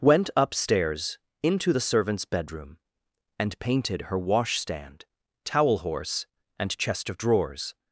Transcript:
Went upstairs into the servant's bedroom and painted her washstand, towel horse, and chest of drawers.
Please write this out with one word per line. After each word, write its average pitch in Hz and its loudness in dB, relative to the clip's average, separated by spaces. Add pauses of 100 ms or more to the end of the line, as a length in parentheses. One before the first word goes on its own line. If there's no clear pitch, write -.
Went 156 6
upstairs 85 0 (220)
into 180 2
the 131 2
servant's 107 0
bedroom 78 -6 (640)
and 104 -2
painted 123 -2
her 95 -4
washstand, 90 -2 (380)
towel 143 2
horse, 80 -6 (320)
and 98 -4
chest - -4
of 92 -8
drawers. 90 0 (180)